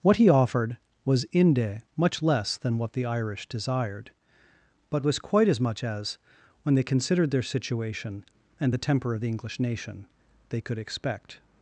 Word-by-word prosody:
What 200 +3 +6
he 230 -4 +9
offered 125 -5 +4 0.3
was 135 0 +3
inde 125 - +4
much 170 0 +1
less 145 -10 +2
than 120 -2 -1
what 115 -1 -4
the 125 -1 -2
Irish 115 -4 -4
desired, 115 -3 -4 0.8
but 150 -2 -1
was 145 -2 +2
quite 210 +1 +4
as 170 - +3
much 115 -3 -2
as, 105 -3 -4 0.5
when 145 -2 +4
they 130 - +4
considered 140 +5 +2
their 135 -2 +2
situation 110 -4 -5 0.4
and 130 -5 +1
the 125 - 0
temper 125 -2 0
of 110 - -3
the 120 - -3
English 110 +1 -6
nation, 105 -5 -4 0.4
they 115 - -3
could 120 0 -6
expect. 110 - -7
125 Hz, 170 wpm, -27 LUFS, 115-140 Hz, 0.8 s, he